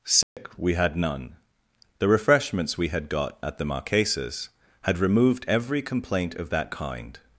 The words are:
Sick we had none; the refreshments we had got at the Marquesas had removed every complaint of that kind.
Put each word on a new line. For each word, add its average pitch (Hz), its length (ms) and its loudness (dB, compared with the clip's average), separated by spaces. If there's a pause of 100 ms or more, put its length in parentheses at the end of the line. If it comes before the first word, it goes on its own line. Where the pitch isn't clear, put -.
Sick - 440 0 (100)
we 87 160 2
had 85 240 2
none; 71 360 -4 (640)
the 98 80 2
refreshments 107 680 4
we 85 120 0
had 78 200 -4
got 73 360 -4
at 71 160 -6
the 78 60 -2
Marquesas 71 840 -2 (320)
had 92 160 0
removed 117 480 4
every 120 360 -2
complaint 101 540 -4
of 85 120 -6
that 78 220 -4
kind. 58 500 -10 (180)